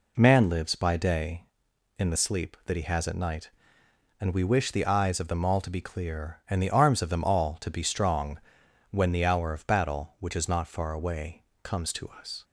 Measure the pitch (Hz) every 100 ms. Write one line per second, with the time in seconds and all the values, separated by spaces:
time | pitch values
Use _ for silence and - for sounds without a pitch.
0 | _ - 120 131 98 85 80 - 90 85
1 | 92 82 78 85 _ _ _ _ _ -
2 | 92 80 - 98 82 - - 85 76 85
3 | 82 87 87 80 - _ _ _ _ _
4 | _ _ 95 92 92 127 - 104 98 101
5 | 95 90 82 85 90 95 92 90 - -
6 | 87 78 78 - - 95 95 113 147 123
7 | 80 85 82 95 78 78 - 82 80 -
8 | 98 78 73 73 _ _ _ _ _ 98
9 | 90 87 87 90 82 78 - 104 78 71
10 | 73 _ 87 90 80 85 82 - 80 78
11 | 85 80 78 - _ _ - 92 82 -
12 | - - - - -